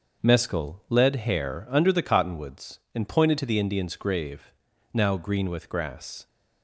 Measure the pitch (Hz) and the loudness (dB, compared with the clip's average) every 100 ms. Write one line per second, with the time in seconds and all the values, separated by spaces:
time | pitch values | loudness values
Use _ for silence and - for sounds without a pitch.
0 | _ _ 120 120 - 85 73 90 _ 117 | _ _ 4 4 4 -4 -4 -10 _ 4
1 | 131 135 107 87 69 71 117 139 175 180 | 4 2 -2 -2 -2 -6 -2 2 2 2
2 | - 101 87 82 71 69 - - _ 117 | 2 2 2 -4 -8 -12 -18 -20 _ -6
3 | 104 - 160 151 120 107 101 98 90 - | -2 2 2 2 0 0 0 -2 -4 -4
4 | 101 90 73 73 - _ _ _ _ 113 | -2 -2 -4 -8 -16 _ _ _ _ 0
5 | 104 95 82 101 95 85 - 87 73 64 | 0 0 -2 -2 -2 -4 -4 -4 -4 -8
6 | - - - _ _ _ | -16 -16 -20 _ _ _